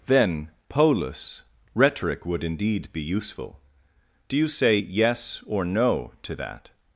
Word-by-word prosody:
Then, 90 - +3 0.2
Polus, 150 - +2 0.3
rhetoric - - +2
would 85 -1 -3
indeed 100 +6 -2
be 80 - -5
useful. 95 +4 -5 0.7
Do 135 - -1
you 155 +1 +3
say 130 -8 +4
"Yes" 115 +4 +1
or 100 -4 -1
"No" 105 - +1
to - - -7
that? - - -10
105 Hz, 130 wpm, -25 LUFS, 85-120 Hz, 0.7 s, say